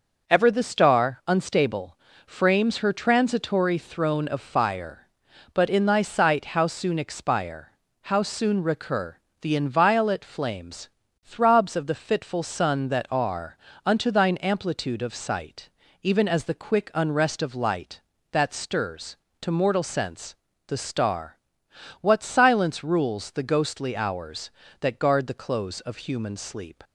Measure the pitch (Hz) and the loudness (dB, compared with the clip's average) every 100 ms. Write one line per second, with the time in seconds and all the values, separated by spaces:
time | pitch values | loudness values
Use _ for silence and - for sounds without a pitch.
0 | _ _ _ 180 240 226 - - 160 123 | _ _ _ 4 6 2 -4 4 6 6
1 | 123 127 - 185 - 185 135 104 90 _ | 4 -2 -2 -2 2 2 2 -2 -10 _
2 | _ - _ - 185 196 226 - 208 196 | _ -20 _ 0 2 4 2 0 -2 0
3 | - 240 254 233 - 196 180 175 - - | 2 4 4 0 0 0 2 0 -4 -2
4 | 156 151 151 139 - 139 110 92 85 - | 0 0 -2 -6 -2 0 0 -2 -10 -16
5 | _ _ _ - - - 180 196 202 208 | _ _ _ -20 -6 0 2 2 4 2
6 | 202 - 170 151 - 170 165 - 185 160 | 0 2 2 2 -2 0 0 -2 -2 -2
7 | 143 - - 117 87 80 - _ _ _ | -4 -6 -2 -2 -2 -12 -18 _ _ _
8 | - 202 208 - 220 202 160 151 - 123 | -2 -2 -2 -2 0 0 0 -4 -2 -4
9 | 85 - _ _ 156 147 143 143 180 226 | -4 -12 _ _ -2 0 2 4 4 4
10 | 214 190 - - 135 98 87 - - _ | 2 -2 -6 -6 -4 -4 -10 -16 -20 _
11 | _ _ - - 226 233 196 175 143 151 | _ _ -20 2 6 6 4 -6 -4 -8
12 | - 214 - 175 160 - 165 139 135 127 | -2 -2 -2 -6 -6 0 0 2 0 -2
13 | - 131 113 87 82 - - - - 214 | -2 -2 0 -4 -8 -16 -20 -6 0 0
14 | 240 214 190 180 185 202 185 156 135 113 | 2 2 2 2 -2 -2 -4 -4 -4 -4
15 | 120 - - 98 78 - - _ _ _ | -6 -8 -6 -6 -6 -20 -20 _ _ _
16 | 185 196 208 165 - 160 - 208 - 165 | 0 2 2 0 -2 -8 -2 -2 -2 -4
17 | 160 147 156 - 147 123 113 92 80 - | -2 0 0 -2 -8 -2 -2 -2 -8 -20
18 | _ _ _ 156 143 - - 175 98 80 | _ _ _ -2 -2 -4 -6 -4 -4 -8
19 | - - _ _ - 170 196 190 165 - | -18 -20 _ _ -4 0 2 0 -2 -4
20 | 98 85 - - _ _ _ 139 - - | -6 -8 -18 -20 _ _ _ -8 -6 0
21 | 120 87 78 _ _ _ _ - - - | 0 0 -8 _ _ _ _ -20 -20 -4
22 | 190 214 - - 254 226 175 - 147 170 | 2 2 2 6 6 6 0 -4 -2 0
23 | 131 104 - - 131 151 151 - 135 107 | 0 -4 -8 -8 0 0 0 -6 -6 -2
24 | 104 92 80 - - _ - _ 135 117 | -2 -4 -10 -14 -16 _ -20 _ -4 0
25 | 143 139 131 127 - 120 95 - - 113 | 2 2 0 -8 -4 -4 -4 -8 -10 -10
26 | - 127 107 101 - 113 85 - - | -6 -6 -6 -8 -10 -12 -12 -16 -20